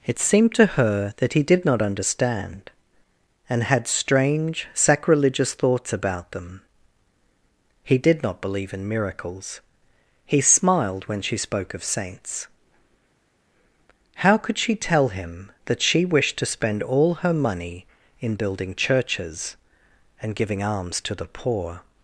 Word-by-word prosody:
It - - -4
seemed 225 +2 +4
to 225 -2 +8
her 100 -4 +1
that 125 - -1
he 150 -2 +3
did 180 +3 +3
not 120 -7 +3
understand 100 0 -3 0.8
and 120 -1 0
had 120 -3 +1
strange 150 +4 +1
sacrilegious 145 -3 +3
thoughts 125 -2 -1
about 95 -5 -4
them 95 +1 -13 1.2
he 130 - +3
did 160 +4 +3
not - - -5
believe 95 0 -6
in 95 +1 -8
miracles 95 -3 -6 0.7
he 145 - +2
smiled 140 - +4
when 105 -2 -6
she - - -2
spoke - - -5
of - - -11
saints. - - -5 1.7
How 200 +4 +5
could 230 +1 -5
she 230 - +1
tell 155 -8 +2
him 95 -1 -11
that 120 - -2
she 165 +2 +4
wished 150 -6 +2
to - - -1
spend 105 -2 -2
all 150 +7 +2
her 175 +1 -1
money 90 - -4 0.3
in 115 -3 -4
building 95 -3 -5
churches 100 -11 -2 0.7
and 110 -1 -7
giving 105 -1 -3
alms 95 -5 -4
to - - -5
the - - -10
poor? 90 -8 -6
115 Hz, 140 wpm, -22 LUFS, 95-150 Hz, 1.7 s, to